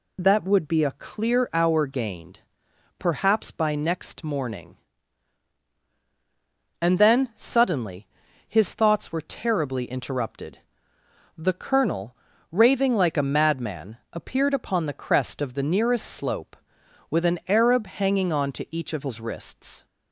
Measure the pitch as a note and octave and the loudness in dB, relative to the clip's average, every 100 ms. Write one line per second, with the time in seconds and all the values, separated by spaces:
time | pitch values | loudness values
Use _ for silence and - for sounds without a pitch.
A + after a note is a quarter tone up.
0 | _ - F3+ G#3 E3+ G3 D3+ D#3+ D3 - | _ 0 2 2 2 0 2 0 0 -2
1 | - - A3+ B3 B3+ E3 E3 D#3+ C#3+ C3 | -14 -4 0 0 0 0 2 2 0 -2
2 | A2 F2+ E2 - _ _ _ _ _ _ | -4 -6 -12 -20 _ _ _ _ _ _
3 | F3 D3 F#3+ A3 - - D#3 D3 D#3 F3+ | -2 0 0 0 -4 -4 -2 0 -2 -4
4 | - - D3+ C#3+ B2 F#2+ E2+ - _ _ | -8 -10 -4 -2 -2 -6 -10 -20 _ _
5 | _ _ _ _ _ _ _ _ _ _ | _ _ _ _ _ _ _ _ _ _
6 | _ _ _ _ _ _ _ _ F3 F3+ | _ _ _ _ _ _ _ _ 0 6
7 | G#3 A#3+ C4 _ - A#3 A3 C#3+ A2 F#2 | 6 6 0 _ -2 2 2 0 -4 -10
8 | - _ _ _ _ A3+ G3+ - G#3+ G#3+ | -16 _ _ _ _ 0 2 2 2 2
9 | - E3 - - A#3 G#3 C#3 C3 B2 B2+ | -2 -8 -8 -6 -2 0 0 -2 -4 -6
10 | - B2+ A2+ - D#2+ - _ _ _ _ | -4 -4 -4 -6 -14 -14 _ _ _ _
11 | _ _ _ - D#3+ F3 - C4+ A#3 G#2 | _ _ _ -4 -4 -4 0 2 2 -2
12 | A2+ _ _ _ _ F3 A#3+ B3+ C4+ A#3 | -6 _ _ _ _ 4 4 4 2 4
13 | F3 D#3 C#3 C#3+ D#3 C3+ A#2 E2+ F2 A#2 | 2 2 2 2 2 2 -4 -6 -10 -14
14 | _ E3 - B3+ C#4 C4+ - F3+ D#3 - | _ -12 -6 0 0 0 0 -2 -2 -6
15 | - D#3+ B2+ - C#3 B2 C#3 F#3 A#3 A#3+ | 2 2 2 -6 -4 -2 0 0 2 0
16 | - - C3+ G2+ D#2 - _ _ _ _ | -4 -6 -4 -4 -6 -20 _ _ _ _
17 | _ E3 E3+ F3 - G#3+ A#3 B3 F3+ - | _ 0 0 -2 0 2 4 2 -2 -2
18 | G3 G3 F#3 D3+ C#3 C3+ - E3 D#3 D3 | 0 0 0 0 -2 -4 -6 -6 -4 -4
19 | C#3 G#2+ A2+ E2+ - - - - _ _ | -4 -6 -6 -6 -10 -18 -18 -18 _ _
20 | _ | _